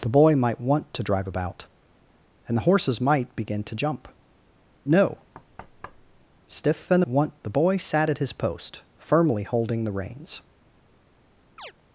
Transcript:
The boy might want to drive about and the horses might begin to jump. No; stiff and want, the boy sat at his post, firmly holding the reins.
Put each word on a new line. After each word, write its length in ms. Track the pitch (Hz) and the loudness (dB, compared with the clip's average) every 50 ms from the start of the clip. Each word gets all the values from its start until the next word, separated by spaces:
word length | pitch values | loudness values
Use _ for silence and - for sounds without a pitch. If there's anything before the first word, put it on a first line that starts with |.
The 80 | - 113 | -4 2
boy 260 | 113 143 151 156 156 | 4 6 6 6 6
might 240 | 135 123 120 113 - | 4 2 0 -2 -2
want 340 | 120 127 143 151 - _ - | 0 0 0 0 -2 _ -8
to 100 | - 107 | -6 -2
drive 240 | - 101 95 95 | -2 -2 -2 -2
about 400 | 95 87 92 90 87 - - - _ _ _ _ _ _ _ _ _ _ _ _ _ _ _ _ - | -4 -4 -4 -4 -4 -8 -12 -20 _ _ _ _ _ _ _ _ _ _ _ _ _ _ _ _ -2
and 60 | 117 | -2
the 60 | 117 104 | 0 2
horses 360 | 170 190 185 - - 120 107 | 2 2 2 2 0 -2 0
might 340 | 123 135 151 139 123 - _ | 0 0 0 0 0 -6 _
begin 280 | - 107 - 104 104 101 | -8 -6 -4 -4 -6 -6
to 120 | - - | -6 -6
jump. 340 | 110 143 151 143 123 _ - _ _ _ _ _ _ _ _ _ _ _ _ _ _ _ | -4 -4 -4 -4 -6 _ -20 _ _ _ _ _ _ _ _ _ _ _ _ _ _ _
No; 300 | 139 156 190 196 - - - _ _ _ - _ _ _ - - - - - - - - - _ _ _ _ _ _ _ _ _ | 4 4 4 4 2 0 -8 _ _ _ -20 _ _ _ -20 -20 -20 -20 -20 -20 -20 -20 -20 _ _ _ _ _ _ _ _ _
stiff 440 | _ - - - 160 160 - - - | _ -10 -2 0 0 0 0 0 2
and 120 | 180 180 180 | 4 4 4
want, 340 | 123 120 139 151 - - _ - | 2 2 0 0 0 -4 _ -10
the 60 | 107 | -2
boy 260 | 101 139 160 185 190 | 0 2 2 2 2
sat 340 | 185 - - - 151 156 156 | 0 -2 -2 0 0 2 0
at 100 | 143 - | 0 0
his 120 | 143 131 | -2 -4
post, 520 | - - - 95 82 - - - - - - _ _ | -4 -4 -4 -4 -4 -6 -10 -14 -14 -16 -20 _ _
firmly 460 | _ - - 151 165 170 156 117 104 101 | _ -2 2 4 4 4 4 2 -2 -2
holding 400 | - - 117 117 107 117 113 110 | -2 -2 -2 0 0 -2 -4 -4
the 80 | 107 | -4
reins. 500 | 98 98 92 107 120 131 160 - - - _ _ _ _ _ _ _ _ _ _ _ _ _ _ _ _ _ _ _ _ _ _ _ - - 508 _ _ _ _ | -4 -6 -6 -8 -12 -14 -14 -14 -14 -16 _ _ _ _ _ _ _ _ _ _ _ _ _ _ _ _ _ _ _ _ _ _ _ -20 -20 -20 _ _ _ _